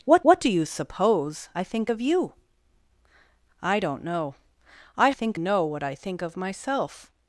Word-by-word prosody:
"What 335 +5 +7
what 350 +4 +8
do 285 - +3
you 170 -7 +2
suppose 155 0 0
I 175 - -3
think 225 +4 -2
of 235 -1 -1
you?" 330 +8 +1 1.3
"I 195 +4 +2
don't 155 -8 -4
know. 165 -5 -4 0.6
I 255 +5 +7
think 225 -8 -3
know 180 +1 +1
what 150 -1 -5
I 140 -1 -4
think 180 +5 -8
of 170 -2 -6
myself. 195 +9 -4
185 Hz, 165 wpm, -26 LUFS, 160-235 Hz, 1.3 s, what